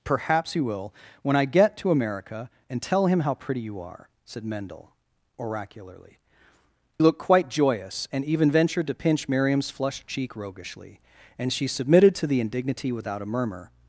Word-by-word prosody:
"Perhaps 160 +3 0
he 170 - -1
will 105 -7 -4 0.3
when 140 0 +1
I 140 0 +4
get 190 +10 +4
to 190 - -1
America 110 - -3 0.2
and 125 -2 -6
tell 190 +5 +1
him 180 -1 +3
how 140 -3 -1
pretty 130 -2 -6
you 105 -3 -10
are," 90 -1 -15 0.2
said 120 - -12
Mendel 105 -4 -10 0.4
oracularly. 105 -4 -11 0.8
Looked 160 0 +6
quite 185 -1 +4
joyous 110 -9 -1
and 135 0 -3
even 155 -1 +3
ventured 165 +2 +2
to 140 - -3
pinch 155 -4 0
Miriam's 135 +1 +1
flushed 135 0 -5
cheek 130 -4 -6
roguishly, 95 - -13 0.4
and 130 +1 -2
she 135 +2 -1
submitted 175 +9 +6
to 160 - -3
the 135 -4 +1
indignity 125 +3 -4
without 105 -3 -6
a - - -9
murmur. 105 - -5
130 Hz, 170 wpm, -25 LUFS, 110-155 Hz, 0.8 s, Looked